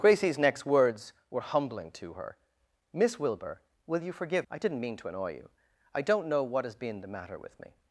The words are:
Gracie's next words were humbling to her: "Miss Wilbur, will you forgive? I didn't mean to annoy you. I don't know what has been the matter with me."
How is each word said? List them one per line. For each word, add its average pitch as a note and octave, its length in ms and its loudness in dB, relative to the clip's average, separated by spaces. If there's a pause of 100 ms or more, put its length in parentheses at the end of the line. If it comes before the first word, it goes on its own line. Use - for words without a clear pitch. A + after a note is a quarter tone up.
Gracie's G3 380 6
next C#3+ 260 4
words B2+ 480 4 (160)
were A#2+ 120 -4
humbling A#2 500 -2
to E2+ 220 -12
her: - 220 -10 (560)
"Miss A#3 280 0
Wilbur, G#2+ 420 -4 (240)
will E3 160 0
you F3 100 -6
forgive? F3 400 -2
I D#3 80 -10
didn't D#3+ 220 -2
mean A#2 160 -4
to - 100 -12
annoy F2+ 280 -6
you. - 140 -16 (460)
I D3 60 0
don't G#3 260 0
know D3 160 0
what B2+ 220 -2
has A2+ 100 -10
been A2 240 -8
the F#2+ 80 -12
matter F#2 320 -10
with - 220 -16
me." - 160 -20 (140)